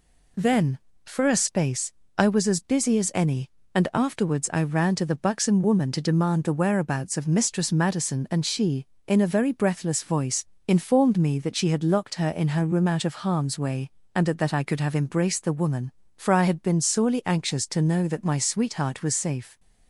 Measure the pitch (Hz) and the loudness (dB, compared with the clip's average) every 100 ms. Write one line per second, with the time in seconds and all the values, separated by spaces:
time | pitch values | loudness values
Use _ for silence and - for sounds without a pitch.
0 | _ _ _ - 226 247 151 131 - - | _ _ _ -2 2 2 2 -2 -10 -20
1 | - - 269 240 - - 143 127 - _ | -10 -2 2 2 0 0 -2 -2 -8 _
2 | - - 202 208 196 180 - 269 254 220 | -8 2 4 4 2 -2 0 -2 2 0
3 | 185 - 160 131 131 - - 190 180 - | 0 0 0 0 -6 -14 -4 -2 0 0
4 | 262 - 180 147 - 165 151 160 175 190 | -2 -2 -2 -2 -2 -2 0 2 0 0
5 | 160 151 196 214 - 202 190 208 135 143 | -2 -2 -2 -2 0 2 4 2 0 -2
6 | 160 160 175 170 160 151 185 202 160 135 | 0 2 2 0 0 0 0 0 -2 -4
7 | 131 - 151 175 233 - 165 160 175 180 | -4 -6 0 0 0 -4 -2 2 2 0
8 | - 135 135 170 156 - 196 135 - - | -4 -4 -2 -2 -2 -2 -2 -2 -8 -20
9 | - 202 196 202 262 254 196 180 170 156 | 0 2 2 2 0 0 0 0 -4 -4
10 | - 160 131 - - - - 185 - 254 | -2 -2 0 -4 -8 -12 2 2 4 4
11 | 269 196 156 143 151 - 175 160 160 196 | 4 4 2 0 -4 -2 0 2 2 0
12 | 196 - 156 - 160 156 160 175 175 165 | -2 -4 -2 0 0 0 0 2 2 0
13 | 170 - 190 170 139 143 139 131 135 - | -2 -4 -2 -2 -2 -4 -4 -4 -8 -14
14 | - 180 170 160 151 147 139 147 147 147 | -6 0 0 0 0 0 -2 -2 0 0
15 | 143 170 180 - 175 147 170 127 127 - | 0 0 0 -2 -4 -2 -2 -2 -6 -10
16 | - _ - 185 180 165 185 170 - - | -20 _ 2 4 4 0 0 0 0 0
17 | 233 247 - 175 - 139 - 165 156 175 | 0 0 0 -2 -2 -4 -4 0 2 2
18 | 175 160 180 143 - 196 240 - 135 127 | 0 -2 -2 -2 -2 -2 -4 -2 -4 -2
19 | 156 - 135 131 - - _ _ | -4 -2 -2 -6 -8 -20 _ _